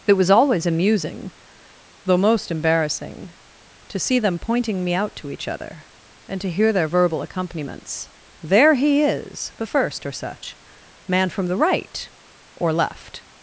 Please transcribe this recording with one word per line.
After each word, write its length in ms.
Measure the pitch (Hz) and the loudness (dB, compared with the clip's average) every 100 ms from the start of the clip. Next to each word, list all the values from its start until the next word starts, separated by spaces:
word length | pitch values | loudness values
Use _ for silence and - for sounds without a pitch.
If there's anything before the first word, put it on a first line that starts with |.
| - | 4
It 60 | |
was 180 | 196 175 | 4 6
always 340 | 202 285 185 | 6 6 2
amusing, 640 | 170 165 190 214 160 - 185 - - - - - - - | 0 2 2 2 -2 -8 -12 -16 -20 -20 -20 -20 -20 -10
though 120 | 185 180 | 0 4
most 340 | 202 226 - | 4 2 -2
embarrassing, 840 | 160 160 165 151 - 135 - 185 - - - - - - | -2 2 2 0 -4 -10 -12 -16 -18 -20 -20 -20 -20 -10
to 120 | 185 | -6
see 200 | - 254 | 0 2
them 200 | 214 170 | 2 -2
pointing 440 | - 240 233 190 | -2 -2 -2 -2
me 100 | 180 | -2
out 220 | 175 208 - | -2 -2 -6
to 140 | 143 | -10
each 160 | 143 - | -8 -8
other, 380 | - - 160 - - - - - | -8 -10 -14 -20 -20 -20 -20 -10
and 140 | 190 | -6
to 80 | 190 | -4
hear 240 | 165 220 | 2 2
their 140 | 202 156 | 2 2
verbal 340 | 175 180 156 | 4 2 0
accompaniments, 880 | 156 190 180 170 143 - - - - - - - | -4 -6 -6 -6 -8 -10 -10 -12 -12 -20 -20 -16
"There 320 | 151 196 302 | 2 6 6
he 300 | 269 294 285 | 4 4 4
is, 500 | 294 143 - - - - | 2 0 -6 -12 -12 -8
the 100 | |
first" 400 | 226 294 170 - | -2 0 0 -4
or 60 | 143 | -10
such 460 | - 117 - - - - - - - - | -8 -10 -10 -16 -18 -20 -20 -20 -18 -2
"man 220 | 185 185 | 0 0
from 180 | - 180 | -2 -2
the 100 | 185 | 0
right" 520 | 339 - - - - - - - - | 2 0 -4 -14 -14 -18 -20 -20 -20
"or 180 | - 170 | -4 0
left." 500 | 160 151 - - - - - | 0 -2 -4 -18 -18 -20 -20